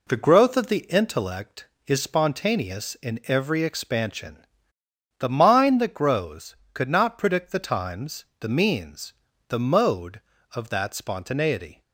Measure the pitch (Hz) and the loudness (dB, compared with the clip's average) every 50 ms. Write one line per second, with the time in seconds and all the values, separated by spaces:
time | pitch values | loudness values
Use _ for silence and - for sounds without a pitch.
0 | _ - 127 113 - 151 160 196 240 247 247 262 214 - 214 165 - - 165 196 | _ -4 -4 0 4 6 8 8 8 6 2 -2 -2 0 -2 -4 -2 0 0 0
1 | 220 - - 123 98 92 92 95 101 _ _ - - _ _ _ _ - 143 135 | 0 2 -2 -4 -4 -4 -6 -10 -12 _ _ -20 -20 _ _ _ _ -2 -2 -2
2 | - - - 160 156 151 135 - - 208 233 202 110 90 95 104 - - - - | -2 -2 0 0 2 2 -2 -2 -2 -2 -2 -2 -4 -6 -8 -8 -10 -10 -12 -8
3 | - 120 113 117 - - 131 135 135 143 156 160 165 160 - - - _ 127 113 | -8 -6 -6 -6 -4 0 0 0 0 0 -2 -2 -2 -4 -4 -8 -6 _ -2 -2
4 | 113 104 - - - 78 73 - _ _ _ _ _ _ _ _ _ _ _ _ | -2 -4 -6 -12 -14 -14 -18 -20 _ _ _ _ _ _ _ _ _ _ _ _
5 | _ _ _ _ - 123 127 143 165 202 240 262 269 277 262 247 240 214 - - | _ _ _ _ -4 -2 4 6 6 8 8 6 6 4 4 2 2 -2 -2 0
6 | 147 147 131 101 90 80 76 - - - - _ _ _ _ - 131 127 156 185 | 2 2 2 0 -2 -6 -12 -16 -18 -20 -20 _ _ _ _ -6 -2 0 2 2
7 | 226 233 226 - - 202 185 180 180 _ - 190 - - 123 98 90 90 90 95 | 2 2 -2 -2 0 0 0 0 -4 _ -6 -6 -4 -2 -4 -4 -2 -6 -8 -10
8 | 131 151 - - - _ _ _ - 110 117 156 196 220 165 104 85 73 73 - | -10 -10 -12 -14 -16 _ _ _ -6 -2 0 0 2 0 0 -2 -6 -12 -16 -16
9 | - - _ _ _ _ _ _ _ _ - 117 120 127 156 202 240 202 110 90 | -16 -18 _ _ _ _ _ _ _ _ -4 -2 0 2 2 4 4 2 0 -2
10 | 87 87 92 - _ _ _ _ _ _ - 120 113 - 107 98 98 104 - - | -8 -14 -16 -18 _ _ _ _ _ _ -10 -10 -8 -4 -4 -4 -4 -4 -8 -10
11 | - - 101 92 87 - 127 139 156 160 135 90 85 78 - _ _ _ | -8 -6 -6 -6 -6 -4 -2 -2 0 -2 -2 -4 -6 -14 -18 _ _ _